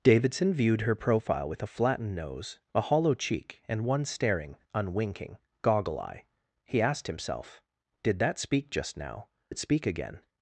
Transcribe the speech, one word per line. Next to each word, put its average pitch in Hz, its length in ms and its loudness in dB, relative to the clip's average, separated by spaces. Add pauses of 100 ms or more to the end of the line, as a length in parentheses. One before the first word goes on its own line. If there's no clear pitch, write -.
Davidson 127 480 6
viewed 113 300 2
her 110 140 0
profile 95 520 0
with 80 140 -6
a - 60 -6
flattened 113 480 -2
nose, 71 440 -8 (140)
a 117 80 4
hollow 156 340 4
cheek, - 540 -4
and 110 160 -2
one 135 220 0
staring, 80 500 -2 (180)
unwinking, 101 640 -4 (260)
goggle 95 380 2
eye. 50 240 -10 (400)
He 113 180 0
asked 135 260 -2
himself: - 540 -8 (400)
Did 101 180 0
that 147 180 -2
speak - 320 -2
just - 260 -6
now? 71 320 -10 (200)
It - 100 -10
speak 147 280 -2
again? 71 320 -4 (240)